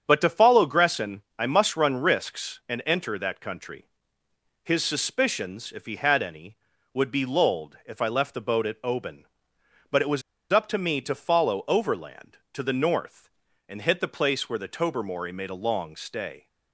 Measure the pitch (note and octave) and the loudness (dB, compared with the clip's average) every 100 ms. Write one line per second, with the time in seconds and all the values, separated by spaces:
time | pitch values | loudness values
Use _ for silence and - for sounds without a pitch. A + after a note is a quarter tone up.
0 | - D3 E3+ - A#3 A#3+ D3+ E3 E3+ - | 4 4 4 6 8 8 6 4 2 2
1 | G#2 G2 _ - A#2+ E3+ G#3+ D#3+ D3+ B2+ | -6 -6 _ -6 2 4 2 2 2 2
2 | C3 G#2+ - - - - - A#2+ D3+ F3 | 2 0 -2 -10 -12 -12 -8 -6 -2 -2
3 | B2 G2+ F#2+ - G#2+ F2+ - C#2+ _ _ | -2 -4 -6 -6 -10 -10 -12 -16 _ _
4 | _ _ _ _ _ _ - E3 - D3 | _ _ _ _ _ _ -2 -2 0 -4
5 | - - C4 - F#2 G2+ - G#2+ - G#2 | -4 0 0 -2 -8 -10 -12 -12 -12 -2
6 | C#3+ C#3 F#2+ D#2 F2 _ _ _ _ B2+ | 2 2 0 -8 -20 _ _ _ _ -2
7 | C3+ C#3 B2+ D3 D3 F2 A2 - - A2 | 0 0 0 2 2 2 -8 -16 -16 -4
8 | A2+ B2 C#3 B2+ G#2+ A2+ G#2+ - B2 B2 | -2 0 -2 -4 0 0 0 -4 -4 -4
9 | F2+ D2 D2+ _ _ _ _ _ _ C#3 | -6 -14 _ _ _ _ _ _ _ 0
10 | C#3 C#3+ - _ _ G3+ - G#3 F3 C#3+ | 2 -2 -4 _ _ 2 2 -4 -2 -4
11 | B2 C3+ - E3+ C#3+ G2 - F#3+ G3+ G2+ | -4 -6 2 2 4 0 0 0 0 -4
12 | D2 - - _ _ - C3 B2+ D#3 C#3+ | -6 -16 -20 _ _ -6 -2 0 0 0
13 | - - _ _ _ _ - G#2 D#3 F3+ | -4 -20 _ _ _ _ -16 -4 -2 0
14 | - - C#3+ C3 - A2+ F#2+ - E3+ C3 | -2 0 0 0 -4 -6 -6 -4 -2 -2
15 | G2+ F2+ F2 F#2 F#2+ F#2 A2+ G#2+ D#2+ D#2 | -4 -6 -6 -6 -8 -4 -2 -2 -4 -12
16 | - A2+ F#2 C#2 _ _ _ | -10 -8 -8 -10 _ _ _